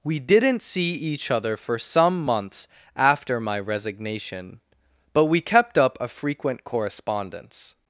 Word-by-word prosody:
We 155 0 -3
didn't 220 - +4
see 175 -3 +2
each 150 -3 -5
other 110 -1 -1
for 115 - -4
some 165 +6 +3
months 110 -7 -2 0.3
after 135 -3 +2
my 105 -2 -3
resignation, 105 -2 -7 0.5
but 155 +1 +5
we 165 +2 +3
kept 235 +7 +3
up 130 - +4
a 125 - -5
frequent 145 -3 -5
correspondence. 105 -4 -5
130 Hz, 135 wpm, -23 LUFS, 110-160 Hz, 0.5 s, but